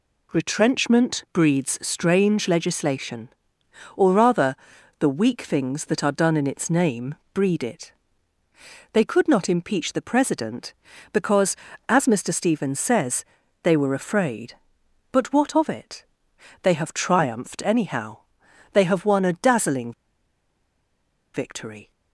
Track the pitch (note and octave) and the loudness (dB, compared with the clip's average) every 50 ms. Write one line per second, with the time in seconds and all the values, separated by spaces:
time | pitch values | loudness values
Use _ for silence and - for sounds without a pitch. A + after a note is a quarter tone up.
0 | _ _ _ _ _ _ - E3+ - - - - G#3 A#3+ C4 - - - A#3 A#3+ | _ _ _ _ _ _ -4 -2 -2 -2 0 2 2 2 2 0 2 2 4 4
1 | B3+ A#3 - - - _ _ F#3 E3 D3+ C#3 C3+ B2+ - - - - - - - | 4 2 -2 -10 -12 _ _ 2 2 4 2 0 -2 -4 -8 -6 -6 -8 -8 -2
2 | - E3+ F3 F#3 G3+ G#3 G#3 G#3 - - E3+ E3+ - F3+ E3+ - - D3+ C3+ B2+ | 0 2 4 4 4 2 2 0 0 0 0 0 0 -2 -4 -2 -2 -4 -4 -4
3 | - - B2+ A#2 A2 - _ _ _ _ _ _ _ _ _ - - - - - | -8 -12 -12 -12 -14 -18 _ _ _ _ _ _ _ _ _ -20 -20 -18 0 2
4 | G3 F#3 F#3 G#3 A3+ B3 A#3+ - C#3 C3 C3 _ - - - - _ _ _ _ | 4 4 6 6 4 4 4 2 0 0 -2 _ -16 -20 -20 -20 _ _ _ _
5 | - D3 C3+ D3+ G#3+ C4 A#3+ - - - F3+ D3 C3+ B2+ C3+ D3 - - D#3+ - | 0 0 2 2 0 0 0 -2 -6 -4 -2 -2 -2 -2 -6 -6 -4 -6 -4 -2
6 | D#3+ C#3+ C#3 - E3 E3 D#3+ D3+ C#3 C3+ - - - - E3 E3+ F3+ D#3+ A#2 A#2 | -2 -4 0 0 0 2 2 0 0 -2 -4 -6 -6 -2 0 0 0 0 -2 -4
7 | B2 C3 D3 _ _ _ _ G3 G3 F#3+ E3+ D3+ C3+ A2+ - - - - _ _ | -8 -10 -10 _ _ _ _ -2 0 0 0 -2 -4 -8 -10 -12 -20 -20 _ _
8 | _ _ _ _ _ _ _ _ _ _ _ _ - - - - - _ - G#3+ | _ _ _ _ _ _ _ _ _ _ _ _ -20 -20 -20 -20 -20 _ 0 0
9 | A3+ - - F4 F4+ - C#4+ G3 - - F3+ F3 - - A3 E3+ - - - D#3+ | 0 2 2 0 4 4 2 2 2 0 -2 -2 -2 -2 -4 -4 -4 -4 -8 -8
10 | - - - B3 C4+ - - - A2+ A2 A#2 B2 - - _ _ _ - - - | -6 -2 0 0 0 0 -2 -4 -6 -8 -8 -10 -14 -16 _ _ _ -20 -20 -20
11 | - _ - G#3+ - - G#3 G3+ G3 F#3+ - - - - - - _ - G#3+ C#4 | -20 _ -4 -4 0 2 2 2 2 0 -2 -8 -12 -20 -20 -16 _ 2 2 2
12 | - C4 G#3+ F#3 - - E3+ - - F3+ D#3 - D3+ C3+ C#3 - - - B3 G#3 | 4 4 2 2 0 -4 -6 0 0 0 0 0 -2 -4 -4 -4 0 0 2 2
13 | C#3+ B2 - - - _ _ _ _ _ _ _ - F3 E3 D3 C#3 C3+ C3+ C3 | 2 -2 -4 -6 -8 _ _ _ _ _ _ _ 0 2 2 4 2 0 -2 -4
14 | - - - G#3 F#3 C#3 A2+ G#2+ A#2 - - _ _ _ _ _ _ _ _ _ | -4 -2 -2 -2 -2 -2 -4 -8 -12 -16 -18 _ _ _ _ _ _ _ _ _
15 | _ _ - C4 - - - D4 C#4+ - - D#4 D#4 - C#3+ A2 - _ - - | _ _ -2 -2 -2 2 0 0 0 2 0 0 0 0 -6 -10 -12 _ -20 -20
16 | _ _ _ _ _ _ _ _ - - - _ - F#3+ F3 C#3+ E3 - - - | _ _ _ _ _ _ _ _ -20 -20 -20 _ 0 0 2 2 -2 -6 -6 -8
17 | - - F3+ E3+ D#3 B2+ A2+ A2+ - - - - - F#3+ A3 B3 G3+ - - A#2+ | -2 0 2 2 2 0 -4 -8 -12 -12 -12 -6 -2 0 0 0 -2 -2 -4 -6
18 | A2 A2 G#2+ _ _ _ _ _ _ _ _ _ - _ _ G3+ F#3+ E3 G3 F3 | -6 -8 -16 _ _ _ _ _ _ _ _ _ -20 _ _ 2 4 4 0 0
19 | - G#3 G3+ G3 F#3+ F3+ E3+ _ - C4 B3 - - - C#3 B2+ A#2 A#2 A#2 _ | 2 2 2 2 2 0 -2 _ 0 2 2 2 0 -2 -4 -4 -6 -10 -14 _
20 | _ _ _ _ _ _ _ _ _ _ _ _ _ _ _ _ _ _ _ _ | _ _ _ _ _ _ _ _ _ _ _ _ _ _ _ _ _ _ _ _
21 | _ _ _ _ _ _ _ C#3 C3 - - - - A2+ G#2+ G#2 G#2 _ _ _ | _ _ _ _ _ _ _ -8 -8 -8 -10 -14 -14 -14 -16 -18 -20 _ _ _
22 | _ _ | _ _